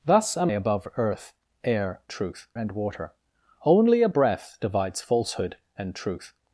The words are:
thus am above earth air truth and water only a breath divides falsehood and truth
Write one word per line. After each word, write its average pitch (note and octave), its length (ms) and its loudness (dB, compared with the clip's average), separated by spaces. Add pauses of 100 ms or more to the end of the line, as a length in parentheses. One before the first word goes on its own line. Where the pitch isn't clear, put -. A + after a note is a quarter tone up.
thus G#3+ 300 2
am F3 160 0
above G#2 360 -2 (100)
earth G#2+ 360 -2 (300)
air G#2 460 -2
truth - 440 -8
and G#2+ 200 -6
water G2+ 400 -6 (520)
only A3+ 380 6
a A3+ 60 4
breath C3+ 540 2
divides F#2+ 400 -2
falsehood A2 560 -2 (200)
and F#2+ 180 -8
truth - 400 -8 (200)